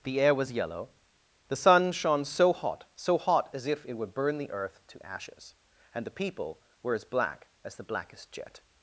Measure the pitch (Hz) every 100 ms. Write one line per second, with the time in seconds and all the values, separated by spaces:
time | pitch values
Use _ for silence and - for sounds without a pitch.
0 | 135 135 143 135 131 117 82 85 117 _
1 | _ _ _ _ _ 131 190 180 180 175
2 | 165 147 143 - 180 175 131 78 - -
3 | - 170 - 160 - 135 127 151 - 113
4 | 104 131 139 147 143 101 98 - - -
5 | - 95 - - - _ _ _ _ 117
6 | 107 - 190 - 80 80 _ _ 123 110
7 | - 127 98 - - _ - - 101 104
8 | 85 - - - - - _ _